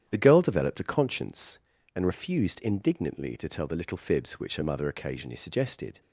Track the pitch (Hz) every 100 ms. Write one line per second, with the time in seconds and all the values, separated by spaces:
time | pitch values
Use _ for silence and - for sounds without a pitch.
0 | _ 107 135 165 170 92 69 - - -
1 | 135 - - - - - _ _ _ -
2 | 90 - - 180 95 - 110 101 160 170
3 | 76 - 69 58 78 - 76 80 82 95
4 | - 76 64 - - - 78 67 73 -
5 | 71 65 65 58 - 123 131 - - -
6 | _